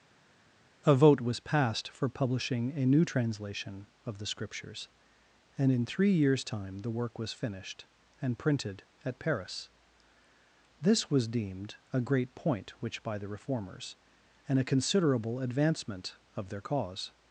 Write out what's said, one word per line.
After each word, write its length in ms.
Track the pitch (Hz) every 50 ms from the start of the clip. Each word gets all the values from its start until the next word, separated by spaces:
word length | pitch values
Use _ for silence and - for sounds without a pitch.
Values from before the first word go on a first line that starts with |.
| _ _ _ _ _ _ _ _ _ _ _ _ _ _ _ _ -
A 80 | 160 143
vote 280 | 127 151 151 143 131
was 180 | 120 120 117 -
passed 480 | _ - - 151 139 117 110 - - -
for 220 | - - 143 123
publishing 600 | - - 139 120 127 123 - - 131 120 117 127
a 120 | 156 156 127
new 220 | 127 139 151 170
translation 800 | - - 127 117 113 110 104 104 101 101 - - 101 98 98 101 _ _ _ _
of 140 | 120 104 98
the 80 | 104
Scriptures; 640 | - - - 110 98 - - - 98 - - - _ _ _ _ _ _ _ _ _ _ _ _ _ _
and 160 | - 139 131
in 140 | 131 120 120
three 260 | - - - 196 202
years' 320 | 196 165 147 139 135 123 -
time 380 | - - 104 98 95 95 101
the 80 | 107 120
work 280 | 113 117 120 113 _ -
was 140 | 113 107
finished, 540 | - - - 117 98 95 92 - - - - _ _ _ _ _ _ _
and 160 | 147 127 120
printed 460 | - - 156 147 131 - 107 98 98 - _ _ _
at 160 | - 131 123 _
Paris. 520 | - 165 143 104 90 - - - - - _ _ _ _ _ _ _ _ _ _ _ _ _ _ _ _ _ _ _ _ _ _
This 280 | 143 190 226 220 - -
was 160 | 151 135 117
deemed 500 | 113 117 120 104 98 92 92 101 104 - - _ _
a 120 | - 131
great 320 | 120 104 139 131 127 127 _
point 400 | - - 175 131 95 - - - _
which 220 | - 113 - -
by 140 | _ 113 107
the 120 | 104 101 98
reformers, 680 | 104 101 - - 135 117 101 87 87 - - - - _ _ _ _ _ _ _ _ _ _
and 120 | - 139 131
a 60 | 127
considerable 760 | - 139 135 127 - - 196 175 147 131 120 107 113 117 131
advancement 760 | 135 127 117 139 147 160 160 - - - 101 92 92 - - _ _ _ _
of 140 | 120 101 92
their 120 | 107 101
cause. 520 | - - 147 139 107 90 92 - - - _ _ _ _